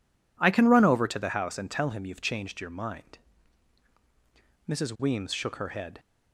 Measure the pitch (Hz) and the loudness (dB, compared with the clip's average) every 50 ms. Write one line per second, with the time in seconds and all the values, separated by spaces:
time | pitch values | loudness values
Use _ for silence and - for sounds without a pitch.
0 | _ _ _ _ _ _ _ - 165 180 190 - 233 233 240 240 220 170 127 117 | _ _ _ _ _ _ _ 2 2 4 6 6 6 8 8 8 8 6 6 4
1 | 117 110 - 107 104 95 - 104 95 87 - - 98 95 - - 147 143 110 107 | 2 -2 -2 -4 -4 -4 -2 -2 -4 -4 -6 -8 -10 -6 -4 -2 -2 -2 -4 -6
2 | 95 95 90 - - - 123 107 101 98 - - 95 87 87 90 110 113 98 - | -8 -8 -10 -6 -6 -6 -4 -4 -6 -8 -10 -12 -12 -10 -8 -8 -8 -8 -8 -10
3 | _ _ - _ _ _ _ _ _ _ _ _ _ _ _ _ _ _ _ _ | _ _ -20 _ _ _ _ _ _ _ _ _ _ _ _ _ _ _ _ _
4 | _ _ _ _ _ _ _ _ _ _ _ _ _ - 151 - 160 123 113 - | _ _ _ _ _ _ _ _ _ _ _ _ _ -6 -4 -4 -4 -6 -4 -2
5 | 131 143 127 107 95 95 - - - 110 - - 104 90 - 104 92 82 90 - | -2 -2 0 -2 -4 -6 -6 -6 -6 -8 -6 -6 -8 -8 -6 -8 -10 -10 -14 -18
6 | _ _ _ _ _ _ | _ _ _ _ _ _